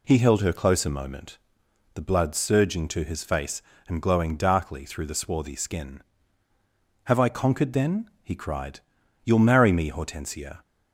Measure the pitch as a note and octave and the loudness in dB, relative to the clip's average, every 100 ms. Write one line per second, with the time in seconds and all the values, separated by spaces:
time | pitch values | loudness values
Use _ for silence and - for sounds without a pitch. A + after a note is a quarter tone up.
0 | - C3 B2 G#2+ G2 - G2 F2+ - C#2 | 4 4 6 4 2 2 2 2 0 -6
1 | C2+ C2+ - - _ _ _ _ _ - | -8 -12 -16 -20 _ _ _ _ _ -12
2 | D2+ F#2 D#2+ - - G#2 G2+ E2+ D#2+ F2 | -2 0 0 -4 2 4 4 0 -4 -6
3 | D#2 D#2+ - E2 C#2+ - _ _ - E2+ | -6 -8 -4 -4 -4 -12 _ _ -8 -4
4 | F#2+ F2+ E2 D#2 F#2+ F#2 - C#2 C#2 - | 0 2 0 0 2 2 -2 -16 -14 -10
5 | D2+ D#2 - E2 D2 C#2 - E2+ C#2 C2+ | -8 -8 -6 -6 -6 -10 -10 -8 -10 -16
6 | _ _ _ _ _ _ _ _ _ _ | _ _ _ _ _ _ _ _ _ _
7 | - B2 B2 - C3 C3 C#3 C3+ C#3+ G3+ | 0 2 2 0 -2 0 0 0 -2 -4
8 | A#3 _ - E2+ - C#2 C#2+ - _ _ | -8 _ -10 -10 -6 -8 -8 -14 _ _
9 | _ _ - A2+ A2+ C3 A2+ F2 D2+ C#2 | _ _ 2 4 6 6 6 4 -2 -6
10 | D#2 D2+ C#2 - C#2+ - _ _ _ | -8 -10 -12 -12 -14 -16 _ _ _